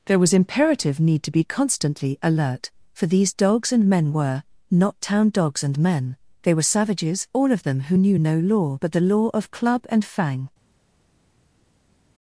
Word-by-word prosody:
There 195 - +3
was 180 -1 +4
imperative 195 - +2
need 160 -2 +2
to 155 - -6
be 160 +1 +2
constantly 150 - -2
alert; 155 -6 -1 0.2
for 205 - -4
these 190 +1 +2
dogs 220 +5 +1
and 230 -5 +3
men 175 -6 +2
were 140 -3 -2 0.3
not 190 +2 +2
town 210 +2 +1
dogs 165 -9 -1
and 140 -1 -3
men. 145 -6 -1 0.2
They 175 -2 +2
were 160 - -1
savages, 190 -1 0
all 265 +2 +2
of 225 -8 0
them, 135 -4 -3
who 185 +7 +1
knew 190 0 +4
no 160 -1 +1
law 170 -7 0
but 175 - -3
the 170 - 0
law 205 +6 +2
of 215 -3 -5
club 240 0 -1
and 225 -2 +2
fang. 135 -9 -5
180 Hz, 175 wpm, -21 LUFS, 155-210 Hz, 0.3 s, was